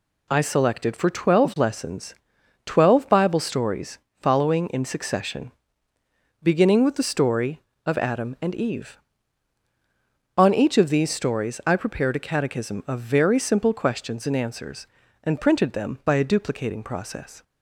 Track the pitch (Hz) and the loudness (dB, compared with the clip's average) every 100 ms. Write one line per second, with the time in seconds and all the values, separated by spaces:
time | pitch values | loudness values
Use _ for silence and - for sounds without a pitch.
0 | _ _ _ 143 151 143 131 113 113 - | _ _ _ -2 0 0 0 0 -4 -2
1 | 175 - - 185 269 160 113 - 80 92 | -4 0 2 4 2 2 -2 -2 -10 -10
2 | - - _ _ _ _ - - 165 262 | -12 -20 _ _ _ _ 0 4 6 6
3 | - 196 196 160 - 135 113 90 - - | 4 2 4 0 -2 -4 -2 -4 -8 -16
4 | _ _ 135 131 147 165 - 131 127 - | _ _ 0 2 2 0 -2 -6 -6 -8
5 | - 98 - - 123 _ _ _ _ _ | -6 -6 -6 -12 -14 _ _ _ _ _
6 | _ _ _ _ 156 160 185 214 262 285 | _ _ _ _ 0 4 4 6 4 0
7 | 262 - 131 117 123 151 _ _ - 160 | -4 0 2 2 -2 -6 _ _ -6 -2
8 | 123 117 117 131 170 - 233 147 127 - | -2 -4 -8 -6 -6 -4 -6 -6 -10 -20
9 | _ _ _ _ _ _ _ _ _ _ | _ _ _ _ _ _ _ _ _ _
10 | _ _ _ - 190 202 294 - 160 151 | _ _ _ 4 6 6 4 4 4 2
11 | 160 - 131 113 110 - - 185 226 - | 0 -2 -2 -2 -4 -4 -2 0 -2 -4
12 | 131 139 - 156 139 127 110 101 - 127 | -2 -2 -4 -4 -4 -6 -6 -8 -6 -8
13 | 117 143 165 254 - 214 226 220 131 117 | 0 2 4 2 2 0 0 0 -2 -4
14 | - 117 147 139 117 - 71 - - _ | -8 -8 -4 -4 -4 -8 -14 -14 -18 _
15 | _ _ - 156 285 320 143 107 104 - | _ _ -4 0 2 2 0 -2 -8 -4
16 | - 139 139 202 - - 120 98 - 110 | 0 0 2 0 0 -6 -6 -8 -8 -10
17 | 101 - - - _ _ | -8 -14 -14 -20 _ _